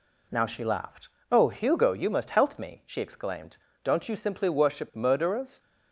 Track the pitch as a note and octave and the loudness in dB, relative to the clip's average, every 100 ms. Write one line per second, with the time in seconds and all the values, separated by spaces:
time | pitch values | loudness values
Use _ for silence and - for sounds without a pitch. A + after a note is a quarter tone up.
0 | _ _ _ A#2 A2+ - A2+ F#2+ - - | _ _ _ -2 -2 -2 -2 -2 -4 -16
1 | - _ _ A#3+ C#3 - B3 D#4 A#2 F#2+ | -20 _ _ 4 4 2 0 4 2 2
2 | F#3 E3 - - D4 - F#2 F2 _ - | -2 -2 0 2 2 -2 -12 -12 _ -8
3 | A2 - G2 F2 E2 - _ _ C3+ D#3+ | -8 -6 -8 -8 -10 -20 _ _ 0 0
4 | - G#3 G#3 F#3+ F#3+ C#3+ D3 - D3 A2+ | 0 -4 -4 -2 -2 2 2 0 -10 -2
5 | B2 C#3 E3+ A3 C4 - _ _ _ | 0 2 0 -2 -8 -16 _ _ _